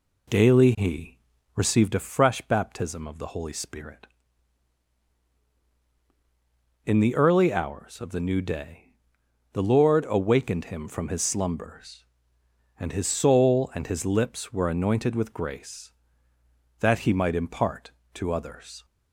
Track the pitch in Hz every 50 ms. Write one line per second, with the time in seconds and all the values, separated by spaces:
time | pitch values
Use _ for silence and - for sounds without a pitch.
0 | _ _ _ _ _ - - 101 107 123 127 127 131 127 117 - 98 90 76 80
1 | 82 - - _ _ _ _ _ _ _ _ - 98 - - 117 107 92 98 92
2 | - - - - 135 131 117 - - _ 110 107 98 - _ - 90 80 85 82
3 | 78 78 78 82 80 - - 87 82 78 73 - - _ - 78 78 76 73 _
4 | - _ _ _ _ _ _ _ _ _ _ _ _ _ _ _ _ _ _ _
5 | _ _ _ _ _ _ _ _ _ _ _ _ _ _ _ _ _ _ _ _
6 | _ _ _ _ _ _ _ _ _ _ _ _ _ _ _ _ _ - 107 107
7 | 107 117 127 143 143 165 175 185 185 170 104 92 78 71 71 - - - - -
8 | 120 - - 87 87 92 95 95 92 92 85 73 73 80 82 - _ _ _ _
9 | _ _ _ _ _ _ _ _ _ _ _ 104 95 101 123 139 151 156 151 160
10 | 147 131 107 101 95 101 120 131 - - 90 85 82 - 90 78 78 82 - -
11 | 85 76 - 82 - - - 101 95 90 85 76 - - - - - - - _
12 | _ _ _ _ _ _ _ _ _ _ _ _ _ _ _ _ - 82 - 98
13 | 98 - - - - 143 135 127 131 127 127 127 131 - - - 110 - 98 80
14 | - 95 98 107 120 123 - - - - - 95 90 85 82 87 92 101 113 110
15 | - 123 113 117 110 110 _ - 85 73 69 65 - - - - - - _ _
16 | _ _ _ _ _ _ _ _ _ _ _ _ _ _ _ _ - 110 117 -
17 | - 120 98 92 92 87 82 85 85 85 - - 117 90 - - _ - _ _
18 | _ _ _ - - 85 85 82 76 69 71 - - - - - _ _ _ _
19 | _ _